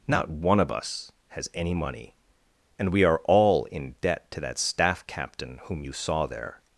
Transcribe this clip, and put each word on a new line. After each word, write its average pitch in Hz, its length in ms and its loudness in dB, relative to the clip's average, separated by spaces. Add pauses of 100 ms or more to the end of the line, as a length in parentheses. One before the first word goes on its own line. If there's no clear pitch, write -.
Not 85 220 0
one 85 300 2
of 76 120 2
us - 400 -8 (180)
has - 240 -10
any 85 200 -2
money, 69 400 -6 (640)
and 95 140 0
we 98 120 4
are 82 220 6
all 98 400 6
in 67 360 -10
debt - 300 -2
to - 100 -10
that 65 160 -8
staff - 500 0
captain 64 580 -10
whom 80 180 -6
you 69 120 -8
saw 78 340 -2
there. 58 340 -10 (160)